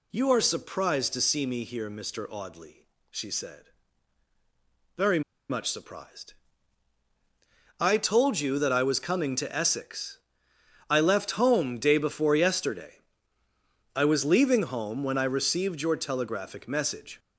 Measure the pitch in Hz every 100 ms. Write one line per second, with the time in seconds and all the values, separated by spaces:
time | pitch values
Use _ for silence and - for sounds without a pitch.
0 | _ 190 269 247 - 160 - - 190 147
1 | 123 127 - 151 131 120 110 120 107 107
2 | 101 - 104 104 95 85 80 - _ _
3 | _ - 104 - 90 73 _ _ _ _
4 | _ _ _ _ _ _ _ _ _ -
5 | 202 170 147 _ - 123 - - - 82
6 | 71 - - - _ _ _ _ _ _
7 | _ _ _ _ _ _ _ _ 175 214
8 | - 220 277 175 143 139 143 127 131 135
9 | - 185 147 127 143 143 165 107 - -
10 | - - _ _ _ _ _ _ _ 151
11 | 160 202 202 - 254 233 135 120 147 147
12 | 147 - 151 151 180 180 139 98 76 -
13 | _ _ _ _ _ _ _ _ _ 135
14 | 147 151 139 202 269 240 147 123 107 120
15 | 139 135 131 131 - 175 190 160 160 160
16 | - 131 113 107 95 101 - 143 139 -
17 | - - _